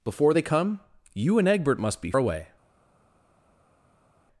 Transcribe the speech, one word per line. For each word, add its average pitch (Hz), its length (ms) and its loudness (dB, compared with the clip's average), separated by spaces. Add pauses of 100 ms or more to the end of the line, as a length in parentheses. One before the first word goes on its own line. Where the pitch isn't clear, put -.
Before 147 300 2
they 165 100 2
come 185 380 -2 (320)
you 175 280 0
and 185 80 2
Egbert 156 320 0
must 104 220 -4
be 87 140 -6
away. 98 340 -2 (1900)